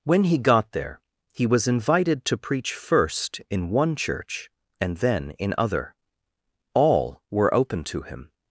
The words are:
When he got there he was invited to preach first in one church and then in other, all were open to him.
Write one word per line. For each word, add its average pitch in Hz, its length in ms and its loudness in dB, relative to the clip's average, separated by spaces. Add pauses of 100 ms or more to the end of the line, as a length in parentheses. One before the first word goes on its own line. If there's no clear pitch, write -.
When 180 220 4
he 170 120 4
got 117 340 4
there - 280 -6 (340)
he 123 120 0
was 117 220 2
invited 147 580 0
to 117 120 -2
preach - 360 -6
first - 760 -2
in 90 200 -2
one 147 260 0
church - 540 -8 (300)
and 90 180 -2
then 82 400 -2
in 98 200 -4
other, 92 380 -2 (800)
all 98 560 2
were 104 240 2
open 110 320 0
to - 160 -8
him. 64 300 -14 (180)